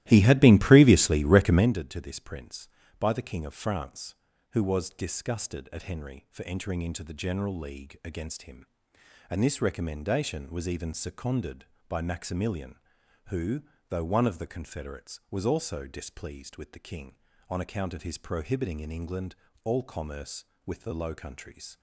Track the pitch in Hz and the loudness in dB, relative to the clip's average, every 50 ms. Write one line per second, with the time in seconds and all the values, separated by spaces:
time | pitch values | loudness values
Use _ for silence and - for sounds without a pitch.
0 | _ - 120 104 95 117 139 135 143 127 104 95 - - 135 143 147 127 98 80 | _ 8 8 8 10 8 6 10 10 10 10 10 10 10 12 12 12 12 8 8
1 | - - 80 76 73 73 92 101 - - 82 85 104 123 117 85 69 65 - 87 | 6 2 2 0 4 6 6 6 8 6 4 6 4 4 2 -2 -6 -8 -12 -12
2 | 78 73 - - _ - - 69 60 - - - - _ _ _ _ _ _ _ | -12 -10 -14 -14 _ -12 -14 -14 -14 -16 -18 -20 -20 _ _ _ _ _ _ _
3 | - 107 113 123 120 - - 87 78 71 - - - 110 101 85 69 65 - - | -2 0 0 -2 -6 -6 -8 -8 -8 -8 -12 -6 -4 -4 -4 -4 -6 -10 -12 -16
4 | - - - _ _ _ _ _ _ _ - 117 101 95 95 92 85 - - - | -16 -16 -18 _ _ _ _ _ _ _ -2 -2 0 0 0 -2 -2 -6 -10 -10
5 | 95 85 - - - - 117 107 - - - 73 67 - - - - - 90 78 | -8 -8 -8 -8 -6 -6 -6 -6 -8 -10 -10 -12 -14 -12 -14 -12 -10 -8 -8 -8
6 | 73 69 67 - _ _ _ - - - 92 92 - 101 90 87 85 85 80 - | -8 -12 -14 -18 _ _ _ -14 -10 -8 -8 -8 -6 -4 -4 -4 -4 -6 -6 -8
7 | 82 78 78 76 - 92 90 98 101 101 95 85 76 71 69 69 69 69 - _ | -10 -12 -12 -8 -6 -4 -4 -4 -4 -6 -6 -8 -10 -10 -12 -14 -16 -18 -20 _
8 | - 85 76 85 80 78 - - - - 64 - - _ _ _ _ _ _ _ | -16 -12 -10 -10 -10 -10 -12 -14 -16 -20 -20 -20 -20 _ _ _ _ _ _ _
9 | _ - - - - _ 87 95 113 143 139 - 123 98 - - 87 80 76 76 | _ -20 -20 -20 -12 _ -2 0 0 0 0 0 -2 -2 -2 -2 -6 -6 -6 -6
10 | 76 98 113 147 147 - - 76 69 69 82 87 80 92 87 82 87 80 80 - | -2 -2 -2 -2 -2 -6 -8 -10 -10 -8 -8 -6 -4 -4 -4 -4 -4 -6 -6 -6
11 | - 87 - - - 120 131 127 92 76 65 67 - _ _ _ _ _ 87 82 | -8 -10 -10 -8 -6 -4 -4 -2 -4 -6 -12 -14 -20 _ _ _ _ _ -6 -4
12 | 82 87 87 82 - - 95 90 104 117 98 78 65 64 - _ _ _ _ _ | -4 -4 -6 -6 -8 -6 -4 -2 -2 -2 -4 -6 -10 -14 -18 _ _ _ _ _
13 | _ _ _ _ _ - 98 87 82 95 127 147 - _ _ _ _ _ 92 85 | _ _ _ _ _ -8 -6 -4 -2 -2 -4 -6 -8 _ _ _ _ _ -6 -6
14 | 82 82 98 113 123 117 87 80 85 - - 90 76 - - 78 71 69 69 64 | -4 0 0 2 2 0 -2 -4 -12 -12 -10 -14 -14 -12 -12 -12 -12 -12 -14 -14
15 | _ - - - _ _ - 98 92 117 147 160 - - 87 73 69 67 - - | _ -18 -20 -20 _ _ -6 -4 -2 -2 -2 -2 -4 -8 -8 -10 -10 -12 -14 -14
16 | - - _ - - 78 71 69 69 - - - 78 _ - - - - 98 80 | -14 -14 _ -12 -14 -12 -14 -14 -18 -18 -16 -16 -16 _ -16 -20 -14 -14 -12 -12
17 | 69 65 - _ _ _ _ _ _ _ 92 92 87 - - 104 98 90 85 78 | -12 -16 -20 _ _ _ _ _ _ _ -6 -6 -6 -6 -4 -6 -4 -4 -6 -8
18 | - 87 80 - - - 90 82 78 - 131 131 - 95 80 76 76 78 80 82 | -8 -8 -10 -10 -8 -6 -6 -6 -4 -4 -4 -4 -4 -6 -6 -8 -8 -8 -8 -8
19 | 85 82 90 95 92 90 - _ _ _ _ _ _ 110 117 131 - - - 87 | -8 -8 -8 -8 -8 -10 -12 _ _ _ _ _ _ -4 -4 -4 -4 -6 -10 -10
20 | 78 76 73 73 71 - - - - _ _ _ _ - 85 - - 113 80 82 | -8 -8 -10 -12 -12 -12 -14 -16 -16 _ _ _ _ -10 -10 -10 -8 -10 -8 -6
21 | 82 82 78 - - 73 69 - - - - - - - - _ | -6 -8 -8 -10 -12 -14 -14 -16 -18 -20 -20 -18 -18 -20 -18 _